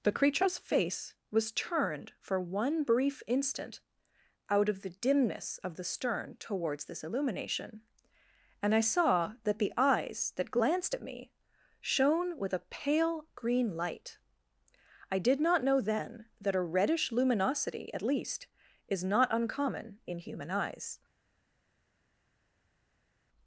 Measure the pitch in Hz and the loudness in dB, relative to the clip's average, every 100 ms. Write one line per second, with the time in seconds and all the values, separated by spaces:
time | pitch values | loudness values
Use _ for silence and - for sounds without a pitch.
0 | - - 285 285 381 - - 285 175 - | 0 4 2 4 0 0 0 0 0 -4
1 | - _ _ 214 220 - - 339 196 151 | -10 _ _ 0 0 -6 -2 0 0 -2
2 | - _ - 190 175 190 254 330 285 240 | -8 _ -2 -2 0 -2 0 0 4 4
3 | 277 277 - 262 277 - - - _ _ | 4 -2 -2 0 0 -6 -10 -12 _ _
4 | _ _ _ _ - 202 202 190 185 170 | _ _ _ _ 0 2 2 0 -8 -2
5 | 247 285 233 - - - 185 160 175 - | 2 4 4 0 -8 -6 -8 -6 -8 -4
6 | 254 180 - - - 196 165 147 - 165 | -2 -2 -6 -12 -6 -2 -2 -4 -8 -8
7 | 156 233 285 170 104 - - 214 _ _ | -4 -2 -2 -2 -4 -6 -6 -14 _ _
8 | _ _ _ _ _ _ 208 220 220 - | _ _ _ _ _ _ 2 4 4 2
9 | 220 180 170 220 - 214 202 - 277 196 | 4 4 2 -2 -2 0 0 2 2 2
10 | - - - - 180 240 233 359 349 - | 0 -6 -6 -4 -2 2 2 0 -2 -6
11 | - - - _ _ _ _ _ - - | -6 -10 -14 _ _ _ _ _ -4 2
12 | 269 330 359 302 196 269 _ - 285 311 | 2 2 -2 -4 -2 -4 _ -8 0 2
13 | 330 330 311 - 233 247 240 165 170 - | 2 -2 -8 -6 0 2 2 -2 -4 -6
14 | - - _ _ _ _ _ _ _ - | -12 -20 _ _ _ _ _ _ _ -20
15 | - 190 180 269 320 349 262 269 196 214 | -2 2 4 4 4 4 4 2 2 -2
16 | 151 - - _ 196 190 175 175 202 320 | -2 -10 -18 _ 0 0 2 2 2 2
17 | - 233 262 220 196 294 - - - - | 0 2 2 2 2 0 -4 -6 -8 -4
18 | 220 277 - - - _ _ _ _ 185 | 0 0 -2 -10 -12 _ _ _ _ -2
19 | 185 208 254 233 233 - 277 170 - 196 | 2 2 2 2 0 -2 -2 -2 -8 -14
20 | - 170 - 175 151 196 117 - - - | -8 -8 -8 -8 -4 -2 -2 -6 -12 -12
21 | _ _ _ _ _ _ _ _ _ _ | _ _ _ _ _ _ _ _ _ _
22 | _ _ _ _ _ _ _ _ _ _ | _ _ _ _ _ _ _ _ _ _
23 | _ _ _ _ | _ _ _ _